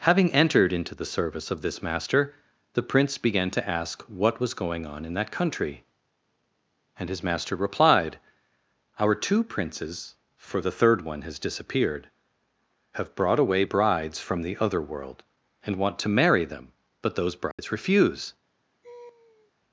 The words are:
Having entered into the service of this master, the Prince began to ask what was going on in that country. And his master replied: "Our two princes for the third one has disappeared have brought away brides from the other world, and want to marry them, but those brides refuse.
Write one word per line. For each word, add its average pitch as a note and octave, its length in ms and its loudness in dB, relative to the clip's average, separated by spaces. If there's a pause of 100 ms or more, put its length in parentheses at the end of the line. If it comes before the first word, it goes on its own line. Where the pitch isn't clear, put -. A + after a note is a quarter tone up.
Having F3+ 280 6
entered C3+ 400 6
into F2 220 -4
the - 100 -6
service E2 460 -4
of E2+ 100 -4
this E2+ 220 -6
master, C#3 500 0 (400)
the B2 80 0
Prince C3+ 380 2
began F#2+ 320 0
to G#2+ 180 -4
ask E2+ 380 -4
what G#2+ 320 0
was A#2+ 160 -2
going E2+ 280 -4
on D2+ 220 -10
in E2 80 -6
that G2+ 160 -4
country. F2+ 540 -4 (1120)
And F2+ 100 -6
his F2+ 140 -6
master F2 340 -2
replied: G2 640 2 (840)
"Our G#2+ 140 4
two G#3 300 0
princes E2+ 720 -8 (220)
for - 220 -4
the F2+ 120 -2
third A2+ 340 4
one D2+ 160 -8
has D2+ 160 -10
disappeared E2 720 -4 (840)
have - 200 -6
brought G2 240 2
away G2 260 4
brides F#2+ 600 0
from F2 220 -4
the F2+ 180 -4
other G2 200 0
world, C#2+ 440 -10 (420)
and G#2 80 -2
want F#2+ 240 -2
to A2 100 -4
marry A2+ 360 4
them, C2 300 -14 (280)
but - 140 -2
those F2+ 180 0
brides - 380 -8
refuse. C#3 640 2 (1400)